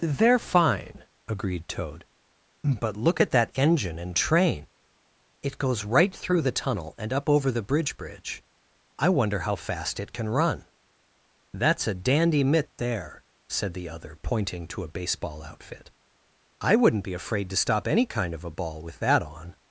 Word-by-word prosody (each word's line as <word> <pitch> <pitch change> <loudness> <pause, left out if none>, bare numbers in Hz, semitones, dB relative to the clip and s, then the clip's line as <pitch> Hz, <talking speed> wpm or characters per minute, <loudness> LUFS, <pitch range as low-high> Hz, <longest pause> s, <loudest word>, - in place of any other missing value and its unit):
"They're 220 - +5
fine," 175 -7 +1 0.2
agreed 95 -5 -4
Toad, - - -7 0.6
"but 115 -7 -1
look 165 +11 +3
at - - +4
that 120 -3 +3
engine 135 - +2
and 90 0 -8
train. 160 - +3 0.8
It 140 -1 -5
goes 125 -7 -1
right 170 - +4
through 180 -2 +1
the 135 - +1
tunnel 105 - -3
and 110 +2 -5
up 140 +2 -1
over 145 -2 +4
the 120 -1 -2
bridge 145 +9 -1
bridge. - - -9 0.5
I 160 - +3
wonder 110 - +2
how - - -1
fast - - -4
it 100 - -7
can 115 -3 -5
run." 155 +9 +1 0.9
"That's - - +2
a - - 0
dandy 145 - +3
mitt 150 +2 +2
there," 120 -3 -4 0.3
said 95 -4 -2
the 90 -2 -7
other, 80 -1 -12
pointing 95 -7 -3
to 95 - -6
a 80 -2 -12
baseball 80 -3 -4
outfit. 80 - -15 0.7
"I 205 - +5
wouldn't 115 - +4
be 95 - -6
afraid 100 +2 -3
to 95 - +4
stop 105 - 0
any 240 +3 +3
kind 90 - -2
of 80 0 -10
a 85 - -6
ball 80 0 -7
with 85 0 -12
that - - +4
on." 80 +3 -12
110 Hz, 175 wpm, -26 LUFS, 90-145 Hz, 0.9 s, They're